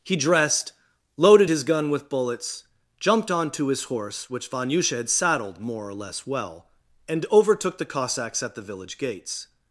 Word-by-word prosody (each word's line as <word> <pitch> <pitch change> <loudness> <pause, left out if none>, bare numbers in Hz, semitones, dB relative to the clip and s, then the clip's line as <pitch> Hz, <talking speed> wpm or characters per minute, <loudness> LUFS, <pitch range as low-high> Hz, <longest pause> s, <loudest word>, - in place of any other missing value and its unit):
He 190 - -1
dressed, 155 -1 +3 0.4
loaded 200 +3 +9
his 160 -4 +1
gun 155 -2 0
with 145 0 -3
bullets, 125 -3 -4 0.4
jumped 215 0 +2
onto 165 -4 -1
his 135 -1 -1
horse 105 -2 -7
which 125 -1 -8
Vanyusha 130 +5 0
had 120 0 -6
saddled 100 -5 +1
more 110 -2 -8
or 100 - -11
less 100 +1 -10
well, 100 -11 -7 0.4
and 160 +1 -3
overtook 210 -4 +4
the 165 - -5
Cossacks 125 -3 -3
at 120 -5 -8
the 115 - -11
village 95 -3 -12
gates. - - -7
135 Hz, 165 wpm, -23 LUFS, 115-165 Hz, 0.4 s, loaded